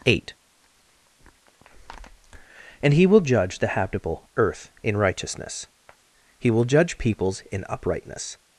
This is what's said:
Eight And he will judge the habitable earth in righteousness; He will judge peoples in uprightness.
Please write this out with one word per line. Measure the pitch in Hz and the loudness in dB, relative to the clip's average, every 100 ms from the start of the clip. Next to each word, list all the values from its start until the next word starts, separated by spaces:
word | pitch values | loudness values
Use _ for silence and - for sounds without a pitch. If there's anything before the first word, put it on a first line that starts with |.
Eight | 131 101 - - _ _ _ _ _ _ _ _ - _ _ _ _ - - - - - _ - - - - - | 2 0 -4 -20 _ _ _ _ _ _ _ _ -20 _ _ _ _ -20 -20 -20 -20 -20 _ -20 -20 -20 -20 -2
And | 143 | 2
he | 147 185 | 6 8
will | 214 | 6
judge | 147 123 92 - | 6 2 0 -2
the | 113 | -4
habitable | - 95 98 - 80 _ - | -2 -4 -4 -6 -8 _ -2
earth | 101 - - _ | -2 -2 -18 _
in | - 104 | -4 0
righteousness; | 98 - - - - - - _ - _ _ _ _ _ | 0 -2 -10 -12 -12 -14 -16 _ -20 _ _ _ _ _
He | 123 | 0
will | 113 | 2
judge | 120 143 170 - | 2 2 2 -2
peoples | 117 101 95 95 - | -4 -2 -4 -4 -10
in | 98 - | -12 -10
uprightness. | - - 82 - - - - _ | -8 -6 -6 -8 -14 -14 -16 _